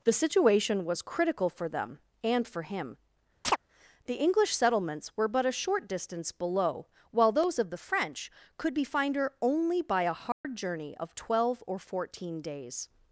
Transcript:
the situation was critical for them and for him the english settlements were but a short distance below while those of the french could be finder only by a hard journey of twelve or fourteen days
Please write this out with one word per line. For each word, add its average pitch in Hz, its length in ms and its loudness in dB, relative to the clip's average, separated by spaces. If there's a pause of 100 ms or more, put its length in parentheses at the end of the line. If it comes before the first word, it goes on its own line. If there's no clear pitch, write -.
the 226 100 6
situation 214 680 4
was 170 200 -2
critical 330 460 0
for 170 200 -6
them 139 300 -4 (240)
and 233 240 2
for 170 160 -8
him 156 340 -6 (1080)
the 247 160 -4
english 381 340 4
settlements 190 640 0
were 220 140 2
but 247 160 0
a 254 60 2
short 381 360 -2
distance 175 440 -6
below 175 560 -2 (240)
while 226 200 6
those 320 260 2
of 196 140 0
the 175 80 -8
french 220 540 -4 (260)
could 320 160 -2
be 285 100 0
finder 277 560 0
only 330 400 2
by 190 220 0
a 175 120 2
hard 240 420 -6
journey 160 420 -6
of - 160 -8
twelve 233 520 0
or 185 120 -4
fourteen 175 600 -6
days 143 480 -10 (220)